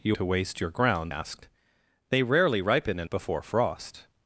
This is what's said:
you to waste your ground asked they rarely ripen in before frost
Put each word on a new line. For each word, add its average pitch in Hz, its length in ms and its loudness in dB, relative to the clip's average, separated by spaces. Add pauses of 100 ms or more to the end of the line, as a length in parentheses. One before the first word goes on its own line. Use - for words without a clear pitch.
you 107 160 2
to 98 100 0
waste 92 360 -2
your 85 100 -2
ground 85 440 0
asked - 400 -10 (600)
they 131 120 4
rarely 127 400 2
ripen 104 380 0
in 82 100 -6
before 92 320 -2
frost - 640 -4 (200)